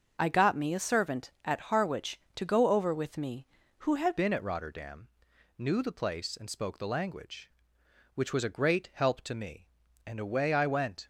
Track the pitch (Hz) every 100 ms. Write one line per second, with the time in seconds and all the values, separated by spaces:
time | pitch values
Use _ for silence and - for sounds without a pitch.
0 | _ - 165 185 196 147 147 180 - 233
1 | 170 127 - _ - 147 - 220 196 131
2 | - - _ - 175 208 240 208 180 151
3 | 151 - 139 123 - _ _ _ - 285
4 | 339 339 196 180 98 85 80 78 71 76
5 | 113 _ _ _ _ - 123 208 254 -
6 | 107 82 - - 107 - 101 - 101 127
7 | 190 - - - - _ _ _ _ _
8 | _ - 131 135 117 104 143 165 - -
9 | 135 123 - 113 101 - - _ _ _
10 | - 113 104 123 147 147 143 135 127 90